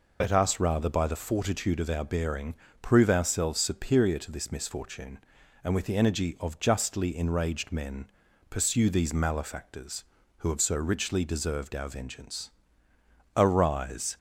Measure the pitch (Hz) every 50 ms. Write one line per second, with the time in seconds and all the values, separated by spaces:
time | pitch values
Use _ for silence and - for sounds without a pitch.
0 | _ _ _ _ 87 85 98 95 95 95 - - 92 85 80 78 76 85 - 82
1 | 80 80 80 - - - 117 104 95 98 90 - - 98 85 80 82 80 82 73
2 | 76 73 - 85 82 80 73 69 71 73 78 _ - - _ _ - - 120 120
3 | 117 101 92 90 87 - - 98 85 80 78 - - - - _ - - 135 131
4 | 117 95 80 73 - - 78 76 - - - 73 - - - - - - - -
5 | 67 67 67 - _ _ _ - - _ _ _ - 90 92 92 87 - 98 101
6 | 110 110 90 95 92 85 - - - 82 78 - - 120 113 104 - - - 101
7 | 92 90 - 82 85 82 82 85 85 82 80 76 - - 85 78 71 69 67 67
8 | 67 - _ _ _ _ _ _ _ _ - 98 - - - 120 113 104 90 92
9 | 85 71 76 80 80 80 78 76 73 - - 65 - _ - 67 64 71 - -
10 | - _ _ _ _ _ _ _ - 82 76 71 - - 85 76 78 80 101 -
11 | - - 95 95 87 80 82 76 - 82 73 73 69 - - 69 69 69 65 65
12 | 64 62 - - - - - - - - _ _ _ _ _ _ _ _ _ _
13 | _ _ _ _ _ _ _ - 101 98 90 92 90 78 71 67 65 64 64 62
14 | - - - _